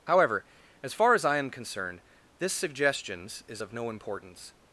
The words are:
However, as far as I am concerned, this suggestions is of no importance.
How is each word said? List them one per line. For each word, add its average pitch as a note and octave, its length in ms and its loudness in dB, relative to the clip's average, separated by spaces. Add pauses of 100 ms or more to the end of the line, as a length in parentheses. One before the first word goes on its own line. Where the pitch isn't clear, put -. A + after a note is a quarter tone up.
However, D#3 380 6 (380)
as C3 100 -8
far A#3 200 6
as F3 120 2
I D3 120 4
am C#3 120 -2
concerned, F#2+ 520 -8 (380)
this F#3 140 -2
suggestions C3+ 960 -4
is G#2+ 140 -12
of G#2 140 -8
no A#2 180 -6
importance. G2 640 -12 (200)